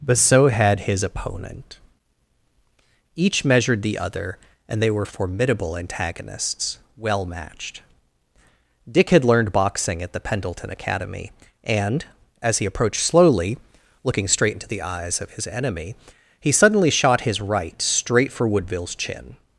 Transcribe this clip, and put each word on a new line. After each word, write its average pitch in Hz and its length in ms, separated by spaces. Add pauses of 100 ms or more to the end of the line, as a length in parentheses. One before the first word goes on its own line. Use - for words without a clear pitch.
But 123 160
so 135 300
had 104 340
his 98 220
opponent. 92 720 (1400)
Each 185 300
measured 123 380
the 107 160
other, 92 400 (280)
and 110 140
they 113 80
were 104 160
formidable 98 720
antagonists, - 1000 (180)
well 104 300
matched. - 560 (1080)
Dick 156 200
had 151 160
learned 117 260
boxing 95 500
at 90 120
the 90 80
Pendleton 95 480
Academy, 95 640 (320)
and, 107 400 (360)
as 113 180
he 107 60
approached - 360
slowly, 123 560 (460)
looking 104 240
straight 110 260
into - 140
the 98 140
eyes 87 380
of 92 120
his - 140
enemy, 104 500 (440)
he 143 140
suddenly 202 360
shot 123 320
his 101 200
right 98 400
straight - 500
for 120 160
Woodville's 92 480
chin. - 400 (220)